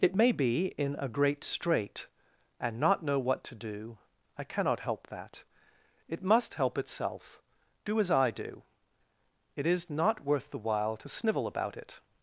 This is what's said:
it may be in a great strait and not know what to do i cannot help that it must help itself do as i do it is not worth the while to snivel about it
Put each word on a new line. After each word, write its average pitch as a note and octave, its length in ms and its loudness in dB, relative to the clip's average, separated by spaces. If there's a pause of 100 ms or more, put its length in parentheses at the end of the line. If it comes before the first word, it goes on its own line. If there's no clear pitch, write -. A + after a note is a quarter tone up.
it F3+ 140 2
may A3+ 160 6
be C#3 480 2
in C#3+ 180 0
a C#3+ 100 -2
great C#3+ 360 2
strait - 640 -2 (520)
and A#2 200 -2
not E3+ 240 2
know C#3+ 160 2
what B2+ 260 0
to - 100 -10
do G#2+ 420 -8 (380)
i C#3+ 80 -8
cannot D#3+ 360 0
help - 280 -4
that G2 360 -12 (680)
it E3 140 -6
must G#3+ 320 2
help C3+ 240 0
itself - 600 -6 (460)
do A3 140 0
as F#3 100 0
i C3+ 220 4
do G#2+ 320 -8 (920)
it C#3+ 120 -2
is F3 240 0
not D#3+ 340 0
worth C#3 240 0
the - 80 -8
while G#2+ 400 0
to C3+ 140 -14
snivel D#3 380 -2
about G2+ 300 -4
it - 220 -14 (240)